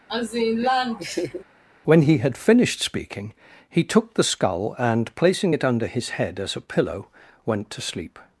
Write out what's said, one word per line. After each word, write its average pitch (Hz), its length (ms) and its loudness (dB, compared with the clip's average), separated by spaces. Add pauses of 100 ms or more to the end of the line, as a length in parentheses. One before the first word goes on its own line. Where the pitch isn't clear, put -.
(1900)
When 160 160 8
he 147 160 4
had 120 180 -2
finished - 460 4
speaking, - 500 -8 (380)
he 165 140 2
took 226 300 2
the 156 100 2
skull 98 520 -2
and, 117 380 0
placing 175 400 2
it 139 140 0
under 117 200 0
his - 240 -6
head 95 300 -6
as 95 160 -6
a 131 60 -8
pillow, 95 480 -4 (340)
went 104 280 -2
to - 100 -12
sleep. - 380 -10 (220)